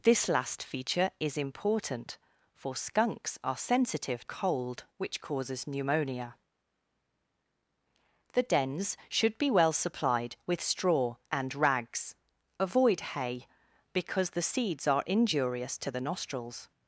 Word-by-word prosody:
This 230 -1 +7
last - - +1
feature 175 +8 0
is 150 -1 -2
important, 145 - -2 0.4
for 135 -1 -7
skunks 220 - 0
are 130 -1 -1
sensitive 155 - 0
cold 125 -10 -3
which 190 - -4
causes 135 -2 -4
pneumonia. 140 -3 -1 2.0
The 250 - +3
dens 145 - +1
should 225 0 +3
be 290 -1 +3
well 165 -7 +6
supplied 120 -8 0
with 175 -1 -1
straw 130 -10 +2
and 130 0 -1
rags, 135 -5 +1 0.4
(avoid 195 +2 +3
hay) 125 -2 -4 0.5
because 185 0 0
the 175 0 -2
seeds 175 - 0
are 140 0 +4
injurious 145 - +2
to - - -4
the 125 -1 -4
nostrils. 130 -4 -5
145 Hz, 115 wpm, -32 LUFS, 130-190 Hz, 2.0 s, This